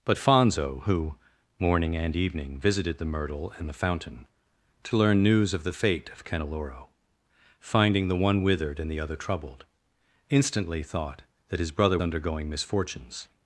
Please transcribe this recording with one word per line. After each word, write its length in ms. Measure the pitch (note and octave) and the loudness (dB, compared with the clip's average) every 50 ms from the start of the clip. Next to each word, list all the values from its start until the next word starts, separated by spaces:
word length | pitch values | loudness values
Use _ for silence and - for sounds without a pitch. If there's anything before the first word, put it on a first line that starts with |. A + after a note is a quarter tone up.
| _ | _
But 140 | - G2+ | 0 0
Fonzo, 640 | - - C#3 C3+ C3 B2+ A2 F#2 - C#2+ C#2 C2+ C2+ - | 2 4 6 6 6 6 4 2 0 -4 -4 -6 -4 0
who, 320 | G2+ F#2+ E2+ D#2+ D#2 D2 _ _ _ _ _ _ _ _ _ | 0 0 0 0 -4 -8 _ _ _ _ _ _ _ _ _
morning 360 | F#2+ E2+ F2 E2+ E2 D#2+ E2 | 2 2 4 2 2 0 -2
and 200 | E2 E2 E2 D#2 | -2 -4 -2 -2
evening 440 | F2 F#2 F2+ F2 D#2 C#2+ C2+ C#2 C2+ | -2 -2 -2 -4 -6 -8 -8 -10 0
visited 380 | G2 G2+ G2+ G2 F#2 E2+ D#2 | 0 0 0 2 -2 -4 -4
the 80 | - E2+ | -4 -6
myrtle 480 | D#2+ D2+ D#2 D2+ D2 D2 D2 D#2+ F#2 - | -4 -4 -4 -4 -6 -6 -8 -8 -10 -10
and 120 | - E2+ D2+ | -10 -10 -10
the 40 | C#2 | -6
fountain, 520 | - - F2+ F2+ D#2+ - - A#1+ A#1+ A#1 _ _ _ _ _ _ _ _ _ _ _ _ | -2 -2 -2 -2 -2 -6 -12 -16 -16 -20 _ _ _ _ _ _ _ _ _ _ _ _
to 140 | - - | -2 2
learn 240 | A2 G#2+ G#2+ G#2 G2+ | 2 4 4 4 4
news 320 | G2 G#2 A2 A2 G#2 F#2 G2 | 6 4 4 4 2 0 -2
of 100 | E2+ D#2 | -4 -4
the 100 | F2+ | -6
fate 360 | F2 - - G#2+ F2+ D2+ - - | -4 0 0 0 0 0 -4 -12
of 140 | - - - | -18 -16 -8
Canneloro, 640 | - F2+ E2 D#2 D2 D#2 D#2 D2+ C#2 C2+ C2 - _ _ _ _ _ _ _ _ _ _ _ _ _ _ _ | -6 -4 -4 -4 -4 -4 -6 -6 -8 -10 -16 -20 _ _ _ _ _ _ _ _ _ _ _ _ _ _ _
finding 500 | - - - A2+ G#2+ G#2 G2 G2 F#2+ F2+ | -8 2 4 6 6 6 6 4 2 2
the 80 | F#2 | 2
one 260 | F2+ F#2+ G2+ G2+ G2 | 4 4 4 4 4
withered 380 | F#2 G2 F#2+ E2 D#2+ D2 D2 D2+ | 4 2 2 2 0 -4 -4 -4
and 100 | D#2+ D#2 | -4 -4
the 80 | D#2 D#2 | -4 -4
other 160 | D#2 D2+ D#2+ | -4 -6 -8
troubled, 500 | - - - G2 D#2+ C#2+ C#2 B1+ - - _ _ _ _ _ _ _ _ _ _ _ _ _ | -8 -4 -6 -4 -4 -6 -12 -16 -18 -20 _ _ _ _ _ _ _ _ _ _ _ _ _
instantly 520 | C#3+ C#3 C3+ - - G#2+ F#2+ E2+ E2 D#2+ | 2 2 2 2 -2 -4 -4 -2 -4 -6
thought 400 | D#2 - - F2 D#2 C#2+ C#2 - - _ _ _ _ _ | -6 -4 -4 -4 -4 -6 -8 -14 -20 _ _ _ _ _
that 100 | - E2 | -4 -4
his 100 | E2+ D#2+ | -4 -4
brother 280 | D#2 - G#2 G2 F#2 E2 | 2 2 4 4 4 2
undergoing 480 | F2 E2+ E2 D#2+ D2+ E2+ D#2+ D#2 D2+ D2+ | 0 0 -2 -2 -4 -4 -4 -4 -6 -6
misfortunes. 800 | D2+ - - - - G2+ F#2 - - C2+ A#1+ - - - - _ _ _ _ | -6 -6 -6 -4 -2 -4 -2 -4 -8 -14 -14 -14 -16 -16 -16 _ _ _ _